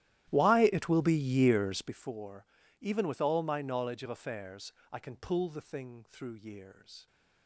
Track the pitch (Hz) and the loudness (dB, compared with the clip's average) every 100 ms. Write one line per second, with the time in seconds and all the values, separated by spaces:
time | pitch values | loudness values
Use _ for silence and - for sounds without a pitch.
0 | _ _ _ 139 175 233 226 180 - 165 | _ _ _ 4 6 6 6 4 2 2
1 | 156 160 131 131 127 107 98 92 - - | 4 2 2 6 6 6 0 -4 -10 -10
2 | - 110 101 98 _ _ _ _ 196 214 | -10 -10 -12 -16 _ _ _ _ -4 -2
3 | 185 127 147 165 160 147 139 127 123 120 | -2 0 0 0 0 -4 -2 -2 -4 -6
4 | 123 117 135 110 95 101 - _ _ 120 | -10 -8 -8 -8 -10 -14 -16 _ _ -14
5 | - 117 - 175 180 156 - 143 127 120 | -12 -16 -4 -4 -2 -8 -12 -12 -12 -18
6 | 110 - 127 110 110 101 95 - - - | -20 -12 -12 -10 -14 -14 -16 -20 -20 -20
7 | - _ _ _ | -20 _ _ _